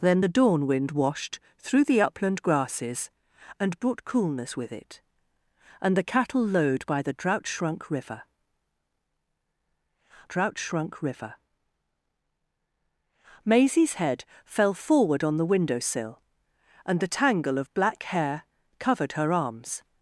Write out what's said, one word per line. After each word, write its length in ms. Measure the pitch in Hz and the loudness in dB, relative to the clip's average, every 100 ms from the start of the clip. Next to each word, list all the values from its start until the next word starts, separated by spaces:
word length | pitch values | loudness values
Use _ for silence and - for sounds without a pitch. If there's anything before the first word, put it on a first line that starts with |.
Then 200 | 180 180 | 4 4
the 100 | 190 | 2
dawn 360 | 254 254 160 139 | 4 4 4 2
wind 260 | 135 139 | 0 0
washed 480 | 147 135 143 - - _ _ | 0 0 -2 -12 -14 _ _
through 260 | - 262 | 0 2
the 180 | 294 240 | 4 4
upland 400 | 208 - 196 190 | 2 0 -2 0
grasses, 680 | 180 147 131 - 120 123 - _ _ _ - - | 0 0 0 -6 -6 -8 -10 _ _ _ -20 -4
and 200 | 196 175 | -4 -2
brought 260 | 247 240 - | -4 -4 -2
coolness 500 | 254 180 135 123 - | 0 0 -4 -6 -8
with 160 | 117 | -8
it, 300 | 110 - - _ _ _ _ _ _ _ - | -12 -14 -20 _ _ _ _ _ _ _ -4
and 140 | 190 190 | 0 0
the 80 | |
cattle 400 | 185 254 247 262 | 0 -2 0 0
lowed 420 | 220 190 147 135 - | 2 2 2 0 -2
by 160 | 143 | -2
the 120 | 139 | -2
drought 320 | 131 180 214 - | -4 -2 -2 -4
shrunk 440 | - 165 165 - | -6 -4 -6 -6
river 340 | 143 - 110 - _ _ _ _ _ _ _ _ _ _ _ _ _ _ _ _ _ _ - | -8 -8 -16 -16 _ _ _ _ _ _ _ _ _ _ _ _ _ _ _ _ _ _ -20
drought 320 | - 180 202 - | -6 -2 -2 -4
shrunk 440 | - 165 156 - | -6 -4 -4 -6
river. 340 | 147 123 110 - _ _ _ _ _ _ _ _ _ _ _ _ _ _ _ _ _ _ - - | -6 -6 -14 -16 _ _ _ _ _ _ _ _ _ _ _ _ _ _ _ _ _ _ -20 -8
Maisie's 500 | 214 226 269 330 320 | 2 4 6 4 2
head 300 | - 160 120 - - | 2 -2 -2 -6 -20
fell 280 | _ - 202 | _ 2 2
forward 500 | 190 - 240 190 139 | 0 2 4 4 2
on 140 | 156 156 | 0 0
the 80 | |
window 340 | 165 196 156 120 | 2 2 2 -2
sill, 440 | - - 113 - _ _ _ _ _ _ - | -2 -6 -8 -12 _ _ _ _ _ _ -4
and 140 | 175 | -2
the 60 | 180 | -2
tangle 520 | - 269 196 143 135 | 0 2 2 0 -2
of 140 | 135 | -2
black 300 | - 196 - | 0 0 -2
hair 400 | - 180 147 151 _ _ _ _ | -6 -2 -2 -4 _ _ _ _
covered 340 | - 254 139 | -2 0 -2
her 180 | - 151 | -2 0
arms. 520 | 175 135 113 123 - _ _ | 0 -2 -8 -14 -14 _ _